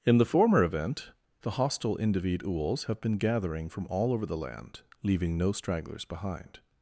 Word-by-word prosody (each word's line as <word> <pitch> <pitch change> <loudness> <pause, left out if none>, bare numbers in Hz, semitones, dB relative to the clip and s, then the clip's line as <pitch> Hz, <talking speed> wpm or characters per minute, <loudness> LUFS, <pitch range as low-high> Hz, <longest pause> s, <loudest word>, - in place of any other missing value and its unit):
In 120 -1 +7
the 120 - +7
former 210 - +7
event, 85 - -3 0.3
the - - -3
hostile 130 -4 0
individ 95 -4 0
uals 90 - -2
have 110 -1 -4
been 110 -3 0
gathering 90 -8 -1
from 90 +2 -8
all 115 +7 +1
over 110 -3 -2
the 80 - -4
land, - - -10 0.2
leaving 90 -4 +1
no 90 +3 +2
stragglers 85 -7 -5
behind. 85 0 -9
95 Hz, 175 wpm, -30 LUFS, 85-110 Hz, 0.3 s, In